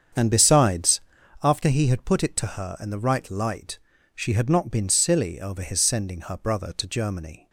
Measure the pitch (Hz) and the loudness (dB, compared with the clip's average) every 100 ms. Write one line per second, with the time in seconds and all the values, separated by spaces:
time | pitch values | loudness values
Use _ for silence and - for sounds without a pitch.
0 | _ - 113 110 - 120 113 87 - - | _ 0 2 4 6 6 6 2 0 -2
1 | - _ _ - 147 151 160 139 143 127 | -4 _ _ -2 0 2 2 2 2 2
2 | - 190 156 - 110 - 92 - 104 104 | 0 0 0 -4 -6 -8 -10 -8 -8 -4
3 | 123 131 - 95 113 98 - - _ _ | 0 -2 -2 -4 -2 -4 -12 -16 _ _
4 | _ - - 104 123 175 131 120 95 - | _ -8 -2 0 2 0 0 -4 0 0
5 | - 170 92 82 95 95 90 95 - 117 | 2 2 0 -6 -10 -8 -6 -2 0 0
6 | 98 87 - 92 113 110 - - 95 120 | -4 -10 -10 -6 -4 -4 -6 -10 -6 -4
7 | 107 92 80 - _ | -4 -6 -10 -18 _